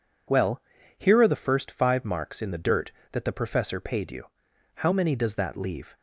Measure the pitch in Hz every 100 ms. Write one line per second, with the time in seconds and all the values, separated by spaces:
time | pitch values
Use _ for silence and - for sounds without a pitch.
0 | _ _ _ 135 98 123 _ _ _ _
1 | 185 226 220 147 - 135 - - 127 127
2 | 113 87 76 - 107 87 101 104 - _
3 | _ 123 117 - 117 131 113 95 - 110
4 | 92 64 - _ _ _ _ - 160 190
5 | 170 127 117 - 90 - 92 78 - -